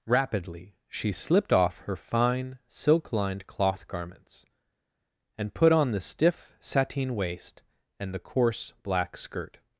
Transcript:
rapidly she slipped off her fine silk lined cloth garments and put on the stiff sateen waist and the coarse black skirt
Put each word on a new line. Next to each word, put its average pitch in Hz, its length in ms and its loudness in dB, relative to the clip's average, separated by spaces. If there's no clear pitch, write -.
rapidly 101 680 -2
she - 240 -4
slipped - 420 0
off 92 280 4
her 101 140 -6
fine 127 600 -2
silk - 460 0
lined 98 320 -2
cloth 95 420 0
garments - 580 -12
and 107 180 -6
put 165 180 6
on 151 180 2
the 101 100 0
stiff - 600 -2
sateen 131 560 -2
waist 90 480 -6
and 95 160 -6
the 92 60 -4
coarse - 640 -2
black 90 340 -2
skirt - 440 -10